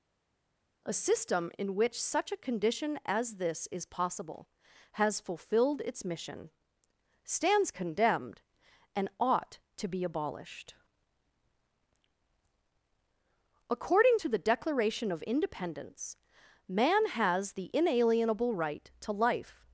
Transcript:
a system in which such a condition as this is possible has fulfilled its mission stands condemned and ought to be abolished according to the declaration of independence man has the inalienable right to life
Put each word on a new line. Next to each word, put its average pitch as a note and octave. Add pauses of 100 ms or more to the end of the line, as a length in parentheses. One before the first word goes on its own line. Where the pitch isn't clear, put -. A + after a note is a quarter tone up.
(840)
a -
system F3+
in G3
which A3+
such -
a G4
condition B3
as A3+
this F3
is F3
possible - (440)
has G#3+
fulfilled A#3+
its -
mission - (760)
stands G4
condemned E3+ (540)
and G3 (100)
ought B3 (180)
to G#3
be F3+
abolished D#3 (3000)
according G#4
to E4
the A3
declaration A3+
of D#3
independence F3+ (500)
man D#4
has G3+
the F#3+
inalienable A#3
right D#3 (100)
to -
life G3+